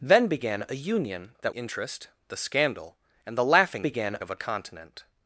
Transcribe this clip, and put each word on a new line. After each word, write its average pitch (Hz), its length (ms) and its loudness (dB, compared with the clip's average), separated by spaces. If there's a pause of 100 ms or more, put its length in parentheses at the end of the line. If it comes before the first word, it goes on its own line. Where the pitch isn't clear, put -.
Then 196 260 6
began 113 400 -2
a - 80 -6
union 135 640 -4
that 110 120 -2
interest, 117 600 -8 (200)
the 117 80 -10
scandal, 104 600 -2 (280)
and 117 120 -4
the 123 60 4
laughing 160 420 4
began 107 420 -2
of 90 80 -10
a 95 60 -6
continent. 90 680 -8 (220)